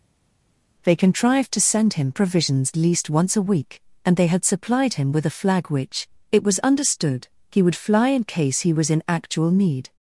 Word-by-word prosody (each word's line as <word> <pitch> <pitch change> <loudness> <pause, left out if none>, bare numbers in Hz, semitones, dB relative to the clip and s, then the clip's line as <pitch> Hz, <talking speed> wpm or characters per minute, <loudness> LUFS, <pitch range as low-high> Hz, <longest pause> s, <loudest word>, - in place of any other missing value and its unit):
They 175 -2 +5
contrived 240 - +2
to 210 - +1
send 215 +1 +3
him 135 -5 -3
provisions 150 -8 0
least 170 0 0
once 165 +7 +1
a 215 - +2
week; 190 -8 -3 0.2
and 180 -1 +4
they 180 -1 +3
had 180 +1 0
supplied 245 +5 0
him 140 -2 -2
with 155 +2 -2
a 160 - -3
flag 190 -4 -1
which, 135 -3 -4 0.2
it 210 -2 +3
was 205 -2 +2
understood, 250 - 0 0.2
he 200 - +2
would 175 -3 +2
fly 215 +8 +1
in 270 -3 0
case 150 -9 -2
he 175 -3 +1
was 160 0 0
in 160 0 0
actual 165 -1 -2
need. 175 -9 0
180 Hz, 190 wpm, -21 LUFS, 155-210 Hz, 0.2 s, They